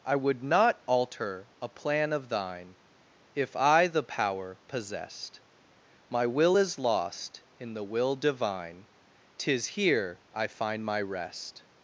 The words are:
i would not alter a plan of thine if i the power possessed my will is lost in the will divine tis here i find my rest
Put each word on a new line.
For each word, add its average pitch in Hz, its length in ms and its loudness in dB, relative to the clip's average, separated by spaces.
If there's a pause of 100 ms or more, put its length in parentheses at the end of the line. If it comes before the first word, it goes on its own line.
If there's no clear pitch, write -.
i 139 120 0
would 135 260 0
not 185 460 2
alter 113 640 -2 (100)
a 123 80 -8
plan 151 420 0
of 135 180 -2
thine 92 480 -6 (580)
if 135 200 -2
i 156 320 6
the 160 160 0
power 95 640 -2
possessed 101 760 -8 (680)
my 120 160 2
will 156 320 4
is 196 220 2
lost 104 680 -2 (140)
in 117 160 -10
the 104 100 -6
will 120 320 0
divine 104 720 -2 (500)
tis 127 300 0
here 123 560 0 (100)
i 110 140 -2
find 110 360 -4
my 104 180 -2
rest 92 600 -8 (200)